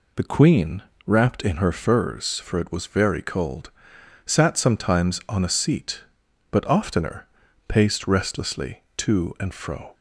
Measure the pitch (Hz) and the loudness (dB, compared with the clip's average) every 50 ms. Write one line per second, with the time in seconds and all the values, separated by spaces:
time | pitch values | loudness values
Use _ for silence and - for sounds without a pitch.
0 | _ _ _ - - _ - - 139 170 170 113 78 80 73 95 - _ _ _ | _ _ _ -6 -6 _ 6 6 8 8 8 6 2 -2 -6 -10 -12 _ _ _
1 | - - 101 110 120 123 - - - 101 82 76 98 87 80 - - 113 117 120 | -4 0 2 2 2 2 0 -2 -4 -4 -2 0 0 -2 -2 -2 0 0 2 2
2 | 87 71 55 - - - - - - - - 87 82 - - 85 - - - 101 | 0 -2 -6 -8 -8 -8 -8 -8 -8 -6 -4 -4 -4 -4 -8 -10 -10 -4 0 0
3 | 104 104 85 73 - - - 95 85 71 65 80 - - _ _ - - - - | 2 2 0 -2 -6 -6 -4 -4 -4 -4 -6 -10 -14 -18 _ _ -20 -20 -20 -20
4 | - - - - _ - - - 156 165 - - - 127 113 - - - 90 87 | -20 -20 -20 -20 _ -2 2 2 2 2 2 0 2 2 0 2 0 0 2 2
5 | 87 90 87 - - - 107 95 92 85 - - - - 139 85 - - - - | 2 0 -2 -4 -8 -6 -2 -2 -2 0 -2 -2 -2 -2 -4 -4 -4 -10 -10 -10
6 | - _ _ _ _ _ _ _ _ _ - - - - 147 208 - - - 90 | -14 _ _ _ _ _ _ _ _ _ -2 -2 2 2 2 2 2 0 -2 -2
7 | 82 - - - - _ _ _ _ _ _ _ _ - - 113 107 104 - - | -2 -2 -8 -12 -18 _ _ _ _ _ _ _ _ 0 4 4 4 4 2 -2
8 | - - 95 95 - - - - 98 - - - 71 - - _ _ _ _ - | 0 2 2 2 0 -2 -8 -6 -8 -6 -6 -6 -8 -8 -8 _ _ _ _ -4
9 | - - 107 92 85 - - - 98 92 - - - - 71 64 - - - _ | 0 2 2 2 0 -2 -6 -6 -6 -6 -6 -8 -10 -10 -8 -10 -10 -16 -18 _